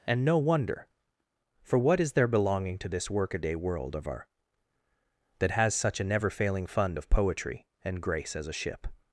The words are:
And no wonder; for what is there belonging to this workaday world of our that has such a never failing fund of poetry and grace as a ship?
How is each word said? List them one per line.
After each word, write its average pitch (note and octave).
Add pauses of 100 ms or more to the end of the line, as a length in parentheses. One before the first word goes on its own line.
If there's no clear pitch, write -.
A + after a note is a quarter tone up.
And B2
no E3
wonder; D3 (720)
for -
what D#3
is D#3+
there B2+
belonging G2
to F#2+
this F2
workaday F#2
world E2
of D#2
our B1+ (1120)
that F#2
has A2+
such -
a G#2
never G#2
failing F#2+
fund F#2
of D2+
poetry - (180)
and F#2
grace E2
as D2+
a D#2
ship? - (260)